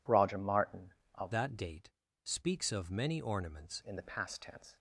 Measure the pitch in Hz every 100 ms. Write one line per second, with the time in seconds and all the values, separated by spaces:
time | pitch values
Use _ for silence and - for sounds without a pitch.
0 | - 107 98 98 98 101 98 95 92 _
1 | _ - 95 113 135 110 87 78 - _
2 | _ _ - - 170 185 - 107 85 95
3 | 143 165 113 104 87 76 78 - - 92
4 | - - 95 - - - - -